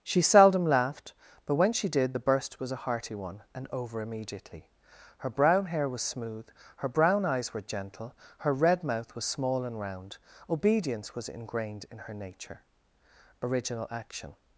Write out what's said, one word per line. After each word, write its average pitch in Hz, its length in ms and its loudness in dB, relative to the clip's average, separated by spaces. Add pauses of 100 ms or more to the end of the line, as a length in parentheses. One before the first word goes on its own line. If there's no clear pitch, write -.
She 175 200 2
seldom 190 420 8
laughed, 135 480 2 (320)
but 143 100 2
when 190 180 4
she - 140 -2
did 131 280 2
the 131 80 -2
burst - 400 0
was 127 100 -4
a 123 120 -6
hearty 113 340 -6
one, 98 260 -8 (100)
and 131 200 -8
over 117 280 -6
immediately. 107 680 -10 (480)
Her 131 120 -4
brown 175 360 4
hair 156 220 -2
was 127 140 -6
smooth, 113 460 -8 (280)
her 135 120 -4
brown 180 360 2
eyes 131 280 -2
were 107 220 -8
gentle, 98 400 -8 (240)
her 147 140 0
red 170 320 2
mouth 117 320 -4
was 117 80 -6
small 131 400 -2
and 117 140 -6
round. 95 400 -8 (300)
Obedience 160 680 0
was 117 120 -8
ingrained 110 600 -6
in 113 80 -16
her 107 160 -12
nature. 95 480 -12 (800)
Original 123 480 -2
action 110 460 -10 (200)